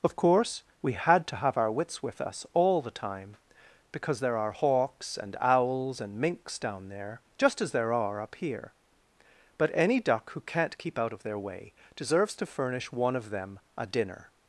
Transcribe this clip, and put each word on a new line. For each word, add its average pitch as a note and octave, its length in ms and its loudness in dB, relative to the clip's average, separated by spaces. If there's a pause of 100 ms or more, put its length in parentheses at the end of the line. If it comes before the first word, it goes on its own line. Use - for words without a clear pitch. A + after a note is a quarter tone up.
Of E3+ 120 2
course, F3+ 480 4 (180)
we C3 120 0
had E3+ 340 4
to - 100 -8
have B2+ 200 2
our A2 140 2
wits D3 300 -4
with - 200 -6
us - 320 -8
all F3 280 4
the A#2+ 100 -10
time, G2 440 -8 (560)
because A#2 280 -4
there A#2+ 180 0
are G#2+ 140 0
Hawks C3 720 0
and G2 200 -8
Owls C3 600 2
and G2+ 140 -6
Minks C#3+ 420 -4
down G2 320 -6
there G2+ 320 -10 (160)
just - 240 2
as B2 100 -2
there A#2 220 0
are G#2 280 0
up - 140 -10
here, - 360 -6 (840)
but D#3 160 4
any G3 260 4
Duck B2+ 320 2
who D3 100 -8
can't - 360 -2
keep - 200 -8
out A2+ 160 -2
of G2 100 -16
their G#2+ 140 -4
way G2 360 -8 (220)
deserves E3 400 2
to G#3 100 -4
furnish B2+ 460 -4
one B2 240 0
of A2+ 140 -6
them G2 300 -6 (180)
a A#2+ 80 -4
dinner. G2 440 -2 (180)